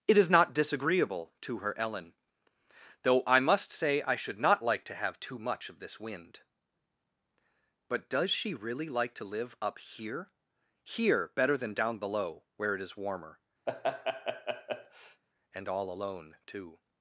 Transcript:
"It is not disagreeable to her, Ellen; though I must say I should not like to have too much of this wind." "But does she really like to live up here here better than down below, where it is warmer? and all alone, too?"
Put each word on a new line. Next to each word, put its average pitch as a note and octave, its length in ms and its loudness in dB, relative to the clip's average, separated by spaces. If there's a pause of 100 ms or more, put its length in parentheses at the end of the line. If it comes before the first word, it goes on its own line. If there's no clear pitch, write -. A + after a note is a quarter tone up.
"It G#3+ 100 8
is F#3 120 8
not E3 240 8
disagreeable C#3+ 760 0 (100)
to A#2 180 -6
her, G2+ 180 -4
Ellen; G#2 380 -6 (880)
though B2+ 240 6
I B2+ 120 8
must D#3+ 320 2
say C#3+ 300 0
I B2+ 140 0
should A2+ 240 -8
not D3+ 240 4
like A2+ 220 2
to G2 100 -8
have F#2+ 240 -4
too - 180 -10
much A2+ 320 -6
of F2 100 -18
this - 200 -14
wind." F2 400 -12 (1500)
"But - 220 -4
does D#3 220 0
she G3+ 240 -2
really A#2+ 340 -6
like A#2+ 260 0
to A2 100 -8
live G#2+ 360 -6
up G#2 160 -2
here A#2 540 -10 (520)
here C#3+ 520 2
better C3 200 4
than A#2+ 200 -6
down A2+ 240 0
below, G2 460 -2 (120)
where G#2 160 0
it F#2+ 80 -4
is F#2 160 -10
warmer? F#2 400 -6 (2250)
and F#2+ 160 -8
all F#2+ 220 -2
alone, F2+ 460 -8 (100)
too?" F2 320 -12 (220)